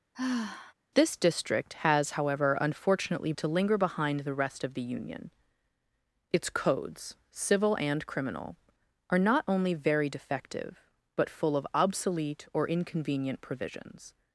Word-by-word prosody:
This 300 +4 +6
District 170 -2 +1
has, 150 -2 +3
however, 140 -2 +2
unfortunately 165 +2 +1
to 160 - -2
linger 190 +7 +3
behind 155 -6 0
the 140 -1 -4
rest 135 0 -2
of 130 - -4
the 130 - -5
Union. 125 0 -8 1.0
Its - - +1
codes, - - -2
civil 210 +1 +3
and 145 +1 -1
criminal, 135 -3 -5 0.5
are 180 - +5
not 225 +11 +5
only 185 -2 +2
very 150 -1 +2
defective, 140 -1 -7 0.3
but - - +2
full 155 -3 -1
of 140 - -1
obsolete 175 -5 0
or 150 - +2
inconvenient 155 -5 -2
provisions. - - -10
155 Hz, 125 wpm, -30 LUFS, 145-185 Hz, 1.0 s, This